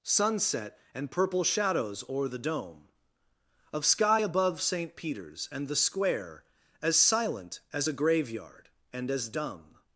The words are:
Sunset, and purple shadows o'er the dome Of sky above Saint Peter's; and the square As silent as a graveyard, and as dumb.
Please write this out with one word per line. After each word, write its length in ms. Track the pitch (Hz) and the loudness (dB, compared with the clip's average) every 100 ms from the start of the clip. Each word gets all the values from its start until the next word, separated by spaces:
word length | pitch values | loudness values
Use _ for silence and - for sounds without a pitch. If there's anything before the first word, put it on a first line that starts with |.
Sunset, 760 | - - 208 220 - 123 104 - _ | 2 2 4 2 0 -2 -4 -12 _
and 160 | 123 139 | -8 -4
purple 320 | 175 190 180 | 2 2 2
shadows 600 | 170 - 202 165 110 101 - | 2 2 2 2 0 -4 -4
o'er 180 | 135 135 | -2 -2
the 120 | 120 | -2
dome 480 | 131 156 92 76 76 _ _ _ _ _ _ _ _ | -2 -2 -4 -12 -20 _ _ _ _ _ _ _ _
Of 140 | 151 | -2
sky 360 | 143 - 214 220 | 0 4 4 4
above 420 | 208 175 185 165 | 4 2 2 2
Saint 340 | - 175 170 | -2 -2 -4
Peter's; 540 | - 165 113 80 78 - | -6 -6 -4 -8 -10 -8
and 160 | 139 139 | -6 -2
the 80 | |
square 680 | 147 - 196 196 127 90 78 _ _ _ _ | 0 0 2 0 0 -4 -12 _ _ _ _
As 140 | 165 | 0
silent 640 | 160 - 220 226 113 87 - _ | 4 4 4 0 -4 -8 -14 _
as 160 | 143 143 | -2 -2
a 60 | |
graveyard, 760 | 139 156 165 131 110 80 65 _ _ _ | 2 2 2 0 -6 -10 -18 _ _ _
and 160 | 127 127 | -6 -2
as 180 | 135 113 | -2 -2
dumb. 500 | 131 147 90 78 - _ | -4 -6 -8 -16 -20 _